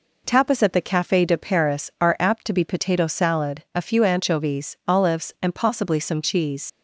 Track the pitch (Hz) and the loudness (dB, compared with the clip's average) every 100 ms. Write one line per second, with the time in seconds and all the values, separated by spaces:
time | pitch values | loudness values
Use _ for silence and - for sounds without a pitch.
0 | _ _ - 247 269 277 208 180 - 180 | _ _ 0 0 2 2 2 2 0 -2
1 | 175 185 175 170 - 180 151 143 - _ | 2 2 2 0 0 0 2 0 -6 _
2 | 170 - 185 226 - 180 165 180 - 175 | 0 2 0 -2 -2 -2 -2 -4 -2 0
3 | 165 - 170 165 143 143 _ - - 226 | 0 0 0 0 -2 -6 _ -6 -2 2
4 | 208 180 - 160 151 139 147 - - 185 | 2 2 0 -2 0 -4 -6 -8 0 2
5 | 185 165 - _ 180 - 226 240 175 156 | 2 0 -6 _ -4 -2 -2 -2 -2 -2
6 | - 156 - 185 151 139 - _ | -2 -4 -2 -2 -2 -6 -8 _